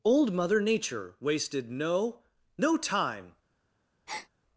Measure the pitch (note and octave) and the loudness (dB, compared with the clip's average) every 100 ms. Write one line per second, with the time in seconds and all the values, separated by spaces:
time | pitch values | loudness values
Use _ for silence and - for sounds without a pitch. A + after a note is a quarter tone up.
0 | G#3 C#4 C4 F3+ F3 G#3+ G#3 A3+ - A#2 | 6 4 4 2 2 2 2 0 -2 -8
1 | F2+ - C3+ D3+ - C#3 A#2 B2+ D#3+ F3 | -10 -6 -2 -2 -2 -4 -6 -6 -2 0
2 | A#3 A3+ _ _ _ - C#4+ D#4+ - G#3 | -2 -6 _ _ _ -2 0 2 0 0
3 | C3 G#2+ F2+ _ _ _ _ _ _ _ | -2 -4 -14 _ _ _ _ _ _ _
4 | - - - _ _ | -12 -12 -12 _ _